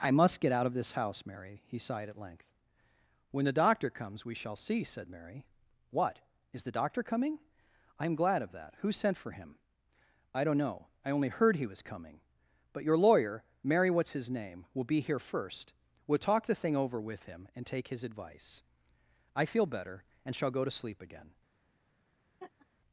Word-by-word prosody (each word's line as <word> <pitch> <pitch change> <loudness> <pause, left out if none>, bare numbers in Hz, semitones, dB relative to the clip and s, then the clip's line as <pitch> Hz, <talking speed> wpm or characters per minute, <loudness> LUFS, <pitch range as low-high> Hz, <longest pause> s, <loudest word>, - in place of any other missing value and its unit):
"I 140 - +3
must 170 +6 +7
get - - +4
out 125 0 +3
of 125 - 0
this 125 -1 -2
house, 100 -1 -3
Mary," 100 +1 -14
he 120 - -7
sighed 105 -2 -4
at 105 - -15
length. 95 -6 -16 0.8
"When 140 +1 0
the 140 - +3
doctor 220 +8 +5
comes, 110 -2 -10
we 120 - -6
shall 110 -2 -7
see," 215 - -1
said - - -8
Mary. 90 +10 -16 0.4
"What! - - 0 0.3
is - - -10
the - - -6
doctor 195 +12 -1
coming? 265 +7 -1 0.6
I - - -1
am 165 - +1
glad 180 +4 +3
of - - -8
that. - - -15
Who 205 - 0
sent 205 -2 +2
for - - -11
him?" - - -16 0.7
"I 130 - +1
don't 150 -1 +3
know; 140 -6 -2 0.2
I 135 - -2
only 140 -1 +2
heard 225 - +5
he 135 -5 -2
was 95 - -11
coming." 80 -3 -14 0.5
"But - - -8
your 160 +1 +5
lawyer, 165 - +6 0.2
Mary 180 +6 +4
what's 170 -1 +2
his 130 -4 -5
name? 95 -8 -7
will 130 -2 -2
be 155 +4 +2
here 125 - -1
first: - - -6 0.3
we'll 145 0 +4
talk 215 +2 +3
the 225 - +2
thing 160 -6 0
over 125 -4 -1
with 110 -2 -9
him, 90 +2 -16
and 125 0 -11
take 130 -1 -5
his 130 -1 -6
advice. 95 - -10 0.7
I 145 +3 +3
feel 225 +6 +3
better, 95 - -8 0.2
and 130 - -6
shall 135 +2 0
go 130 0 0
to 135 - -2
sleep 115 -5 -3
again." - - -19
130 Hz, 195 wpm, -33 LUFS, 105-160 Hz, 0.8 s, must